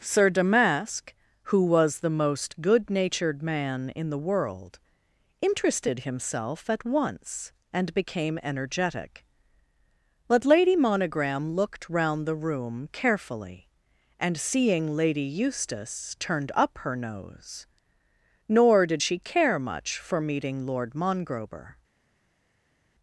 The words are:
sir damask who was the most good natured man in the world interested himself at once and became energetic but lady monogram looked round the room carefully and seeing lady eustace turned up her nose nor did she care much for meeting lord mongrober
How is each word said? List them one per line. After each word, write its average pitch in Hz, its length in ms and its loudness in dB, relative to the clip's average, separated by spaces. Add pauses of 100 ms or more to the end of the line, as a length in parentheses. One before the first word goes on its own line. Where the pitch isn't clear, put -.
sir 196 280 4
damask 190 800 2 (380)
who 190 140 6
was 160 340 4
the 165 100 0
most 151 520 -2
good 208 280 2
natured 175 520 -2
man 139 480 -2
in 160 200 -6
the 143 140 -4
world 113 560 -4 (640)
interested 320 580 0
himself 127 720 -6
at 220 160 -2
once 240 640 -4 (220)
and 175 200 -2
became 160 480 -2
energetic 139 840 -4 (1000)
but 240 200 4
lady 359 320 6
monogram 160 760 0
looked - 360 -4
round 156 360 0
the 156 140 -2
room 131 540 -4
carefully 107 760 -2 (500)
and 170 220 -2
seeing 170 560 0
lady 151 320 0
eustace 147 920 -6
turned 143 380 -4
up - 220 2
her 131 180 -4
nose 104 720 -10 (800)
nor 220 380 8
did 160 180 -2
she 180 160 -2
care 262 400 0
much 110 400 -6
for 165 240 -2
meeting 139 420 -4
lord 127 300 -4
mongrober 151 840 -6 (1200)